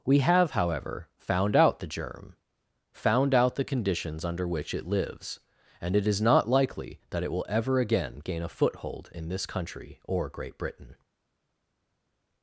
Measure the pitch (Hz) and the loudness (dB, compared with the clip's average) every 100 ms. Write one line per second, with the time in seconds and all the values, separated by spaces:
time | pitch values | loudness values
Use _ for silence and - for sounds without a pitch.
0 | - 143 135 180 175 110 87 76 - - | 4 4 6 4 4 2 0 0 -4 -8
1 | - _ - 92 101 131 156 - 78 - | -10 _ -2 2 4 6 4 2 -8 -6
2 | 67 58 - - _ _ _ _ _ - | -8 -10 -16 -20 _ _ _ _ _ -2
3 | - 117 139 127 127 - 98 131 98 90 | 2 4 4 4 4 0 -2 0 0 0
4 | 82 78 85 87 87 82 - 90 - 101 | -2 -4 -4 -2 -2 -2 -2 -6 0 0
5 | 85 - - - _ _ _ _ 87 101 | 0 -6 -12 -14 _ _ _ _ 0 2
6 | 101 101 110 147 107 135 135 - 64 - | 2 2 4 4 4 2 2 -4 -10 -12
7 | _ 87 82 87 - 110 120 131 113 104 | _ -4 -2 -4 -2 -2 0 0 2 0
8 | 69 64 80 82 85 - 147 - 76 65 | -2 -8 -6 -4 -6 0 -2 0 -8 -8
9 | - 87 80 92 - 95 85 - 73 71 | -10 -8 -6 -6 -4 -4 -6 -10 -14 -16
10 | - 92 71 - 67 - 85 - - - | -4 -2 -2 -6 -10 -6 -8 -8 -18 -18
11 | _ _ _ _ _ _ _ _ _ _ | _ _ _ _ _ _ _ _ _ _
12 | _ _ _ _ | _ _ _ _